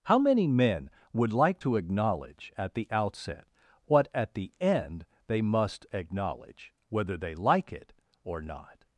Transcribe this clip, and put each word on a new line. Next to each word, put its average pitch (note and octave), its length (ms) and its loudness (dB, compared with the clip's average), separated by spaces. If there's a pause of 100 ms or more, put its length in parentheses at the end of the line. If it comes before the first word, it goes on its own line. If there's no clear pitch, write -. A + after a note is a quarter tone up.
How G#3+ 140 4
many C4 300 4
men A#2+ 420 2 (240)
would A2+ 180 2
like D#3 280 2
to B2+ 160 0
acknowledge F#2+ 800 -2
at F#2+ 180 -6
the A2+ 160 -4
outset, G#2 540 -4 (420)
what C#3+ 260 6
at A#2+ 220 -4
the - 260 -6
end E2+ 440 -2 (220)
they A2 140 0
must G#2+ 500 0
acknowledge F#2 800 -8 (160)
whether G2 280 -2
they E2 180 -8
like C3+ 380 0
it - 200 -16 (300)
or. E2+ 180 -6
not D#2 440 -14 (120)